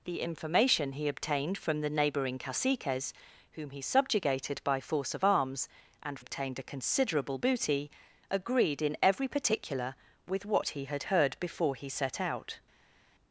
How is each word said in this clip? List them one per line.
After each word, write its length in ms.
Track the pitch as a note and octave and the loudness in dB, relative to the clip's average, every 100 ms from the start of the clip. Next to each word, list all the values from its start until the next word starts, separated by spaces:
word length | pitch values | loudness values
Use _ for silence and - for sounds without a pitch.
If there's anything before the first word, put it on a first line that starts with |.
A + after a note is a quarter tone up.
The 180 | - E3+ | -6 -4
information 720 | E3+ E3 D#3 F3 A#3 - C#3 | -4 -4 2 4 4 2 0
he 140 | C3+ D3 | 0 -2
obtained 520 | C#3 - C#3+ D3 G3 | -2 0 0 0 -2
from 220 | - D3+ | -2 0
the 80 | D3 | 0
neighbouring 500 | D3+ D3 C#3+ C3 B2+ | 2 2 2 -2 -2
caciques, 720 | - B2+ C4 C4+ C#3+ C3 - - - - _ | -4 0 0 0 0 -2 -4 -10 -20 -20 _
whom 180 | - D3 | -10 -10
he 140 | C#3 | -8
subjugated 760 | C3 C4 C4 G3+ D3 C3 - C#3+ | 2 2 4 0 2 0 -2 -2
by 180 | - C3+ | 0 0
force 320 | - D3+ C3+ | 0 -2 -2
of 100 | C#3 | 2
arms, 460 | G3 F3+ C3 C#3 - - - _ | 4 4 2 -2 -8 -10 -20 _
and 180 | D3 C#3 | -8 -8
obtained 400 | - - C3+ C3 | -10 -6 -4 -4
a 60 | |
considerable 760 | - C#3 - - C4 D#3+ C3 C3+ | -6 -6 -2 2 2 2 0 0
booty, 540 | B3 B3+ - C#3+ D3 - - _ _ | 2 2 2 0 -2 -14 -20 _ _
agreed 500 | G3 - B3+ F3+ C#3+ | -4 2 2 4 2
in 160 | D3+ D3+ | 0 4
every 260 | F#3 F#3+ C4+ | 4 4 -2
particular 680 | - - F3 - C3+ B2+ - - _ - | -2 0 -2 -2 -4 -4 -8 -20 _ -6
with 200 | F#3+ G#3 | -6 0
what 220 | G#3+ - | 0 0
he 160 | C#3+ | -6
had 200 | C3+ D3 | -4 -4
heard 340 | - F#3+ C#3 - | 2 4 4 0
before 360 | F3 - D#3+ | -6 0 0
he 160 | C3+ C#3 | 0 -8
set 280 | - C3+ - | -2 -2 -2
out. 420 | F3+ B2+ - - _ _ _ _ _ _ _ | -4 -4 -6 -14 _ _ _ _ _ _ _